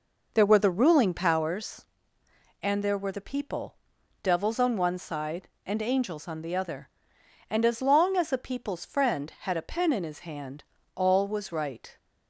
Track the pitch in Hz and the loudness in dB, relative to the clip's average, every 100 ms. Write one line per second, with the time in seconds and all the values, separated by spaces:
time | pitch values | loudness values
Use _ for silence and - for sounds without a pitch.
0 | _ _ _ - 202 208 196 175 285 320 | _ _ _ 2 6 6 6 4 6 6
1 | 202 170 180 160 156 190 - - _ _ | 4 2 0 0 0 -4 -8 -14 _ _
2 | _ _ _ _ _ _ 202 202 202 202 | _ _ _ _ _ _ -4 0 0 0
3 | 196 190 - 277 285 139 101 _ _ _ | -2 -6 -6 -6 -4 -6 -6 _ _ _
4 | _ _ 190 175 208 226 247 220 180 180 | _ _ 0 2 0 0 0 2 0 -2
5 | - 156 151 170 - _ - 180 214 269 | -6 -6 -4 -6 -10 _ -6 -4 -2 -2
6 | 240 151 - 160 165 180 185 143 - _ | -2 -6 -8 -8 -4 -4 -4 -8 -12 _
7 | _ _ _ _ _ 220 233 233 262 294 | _ _ _ _ _ 0 0 0 4 4
8 | 370 381 330 254 - 247 - 180 - 285 | 4 2 0 -4 -4 -6 -4 -6 -4 0
9 | 262 151 139 - - 170 - 339 349 233 | 0 0 -6 -8 -4 -4 -4 0 0 0
10 | 165 151 175 147 139 147 _ _ _ - | -2 -8 -10 -8 -8 -12 _ _ _ -2
11 | 185 190 202 208 202 160 147 123 - _ | 2 2 2 -4 -4 -4 -4 -6 -16 _
12 | _ _ | _ _